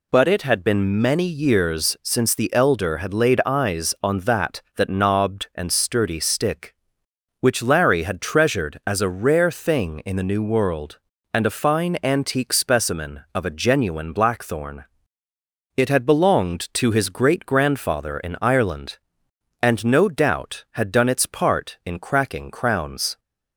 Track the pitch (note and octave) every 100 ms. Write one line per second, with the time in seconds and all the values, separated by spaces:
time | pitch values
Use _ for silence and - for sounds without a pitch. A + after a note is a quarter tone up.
0 | _ B2+ C#3+ G3+ C#3 A2 G2 G2+ G2 G2+
1 | B2 D#3 F3+ D3 D3 G#2 E2+ D#2+ - -
2 | - B2 A2+ - A2 A#2 C#3 A#2+ F2+ D#2
3 | G2 G#2+ A#2+ B2 - C#3 B2 E2 D#2+ -
4 | G2+ G2 G2 A2+ E2 - _ - G2+ F#2+
5 | G2+ G2 G2 G2 - - F2 - - A#2+
6 | G#2 D#2+ - - G#2+ E2 - _ _ _
7 | _ _ _ _ B2+ - A#2 D#3 E3 F2
8 | E2 F#2 - D#3 D#3 G2 D2+ - - G2
9 | G2 F2+ B2 D#3+ F3 - - D3+ F2 D#2
10 | - F#2+ F#2 G2+ G#2+ A2+ G2 D#2+ D2 -
11 | _ _ _ A2+ G#2+ - D3 D#3 F3 F3
12 | C3 C#3 C#3 C3 B2 - - A#2+ - E2+
13 | D2 D2 _ F#2+ F2 D#2 G2 C#3 G#2+ D#2
14 | D#2+ D#2+ A2+ A#2 - E2 C#2+ C#2+ - _
15 | _ _ _ _ _ _ _ - B2+ C#3
16 | B2 D3+ F#3 E3 F2+ F2 - - B2 A2
17 | F#2+ - C3 F3 - C3+ C#3+ C#3 - D2
18 | D2 D2 F2 F2 A#2 C3 G2+ D2 C#2 -
19 | _ _ _ _ _ _ A#2+ A2+ A2+ C3+
20 | G3+ C#3 C#3+ D2 - - _ - G#2 A#2+
21 | B2 B2+ - - E3+ F2+ - - - F2
22 | - C#3 C3+ D2 C#2 - B2 G2+ D2 C2+
23 | - - _ _ _